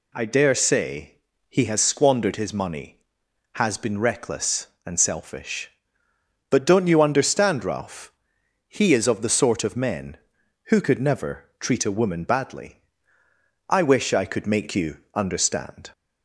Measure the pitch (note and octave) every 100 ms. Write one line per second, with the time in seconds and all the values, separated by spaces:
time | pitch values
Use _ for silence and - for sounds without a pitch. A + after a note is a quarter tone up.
0 | _ - A2+ C3+ C#3+ B2+ - C3 C#2+ C#2+
1 | D2+ _ _ _ _ - A2 G#2+ - -
2 | C#3 B2+ G#2+ - G2+ G#2 F#2 D2+ C#2 _
3 | _ _ _ _ _ - A2+ G2 A2 G2+
4 | A#2 - - D2+ - - - _ - F2
5 | - E2 - C#2 - - - _ _ _
6 | _ _ _ _ _ C#3 C3+ F#3 F3 D#3+
7 | D3+ C#3+ C3 - G3+ C#3+ F#2 C2 B1+ -
8 | - _ _ _ _ _ _ - G#3 B2
9 | A2+ G2+ A2 - C3 A2+ G#2 B2 B2+ D#2+
10 | C#2 D2 _ _ _ _ - A3 - A#2
11 | C#3 C3+ D2 C#2+ _ _ - A#2+ A2 G2+
12 | A2 E2+ E2 B2+ B2+ C#2 B1 _ _ _
13 | _ _ _ _ _ _ - F#3+ D3+ B2+
14 | - G#2 F#2+ G#2+ G#2 G#2+ - G#2 D#2+ C#2+
15 | _ G#2 F#2+ E2 - - C2 - - _
16 | _ _